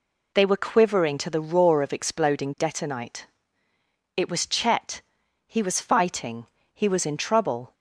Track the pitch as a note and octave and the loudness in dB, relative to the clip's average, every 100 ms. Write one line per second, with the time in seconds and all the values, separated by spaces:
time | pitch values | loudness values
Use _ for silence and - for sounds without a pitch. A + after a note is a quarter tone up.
0 | _ _ _ - G3 G3 - A3+ A3 G3+ | _ _ _ 0 2 2 2 4 4 4
1 | D#3+ C#3+ F3 D#3 D#3 F3 F3+ D3+ C#3 C#3+ | 2 -2 -4 -4 0 4 6 4 0 -4
2 | - - D3+ C#3+ C#3 C#3+ D#3+ - D3+ B2 | -6 -2 0 0 -4 -4 -4 -4 -8 -8
3 | A#2 - - _ _ _ _ _ _ _ | -10 -14 -18 _ _ _ _ _ _ _
4 | _ - F3+ E3+ - - A#3 G#3+ - - | _ -4 -4 -4 -4 -2 0 0 -4 -14
5 | _ _ _ _ _ A3+ F#3 - - C4 | _ _ _ _ _ -4 -2 -4 0 0
6 | F3+ - B2 A#2 A#2+ _ _ _ G#3 F#3 | 2 -4 -10 -12 -16 _ _ _ 0 0
7 | D#3 D3 - A3 F#3 A#2+ B2 _ | -2 -4 0 0 0 -6 -8 _